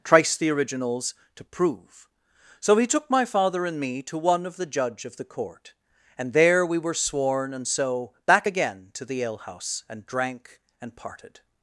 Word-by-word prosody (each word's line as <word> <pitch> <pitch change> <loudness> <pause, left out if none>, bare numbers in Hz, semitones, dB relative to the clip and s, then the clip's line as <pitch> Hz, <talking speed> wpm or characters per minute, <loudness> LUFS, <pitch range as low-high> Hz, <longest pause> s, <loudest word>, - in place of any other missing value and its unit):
Trice 165 -1 +7
the 160 - +1
originals 130 -4 -2 0.2
to - - -17
prove, - - -4 0.5
so 210 +1 +5
he 240 +2 +4
took 300 +3 0
my 260 -1 +4
father 190 -5 +1
and 165 -4 -5
me 130 -1 -4
to 160 - -8
one 175 +2 +2
of 180 0 -10
the 180 - -4
judge 125 - -4
of - - -13
the - - -10
Court, - - -11 0.4
and 125 -1 -6
there 175 +4 +7
we 170 -1 -1
were 165 0 -3
sworn, 135 -3 0
and 130 -2 -8
so 125 -1 -1
back 205 +2 +7
again 100 - -2
to - - -9
the 130 -2 -5
alehouse 105 -6 -6
and 110 -3 -14
drank 130 -1 -5 0.2
and - - -13
parted. - - -16
145 Hz, 185 wpm, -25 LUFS, 125-180 Hz, 0.5 s, Trice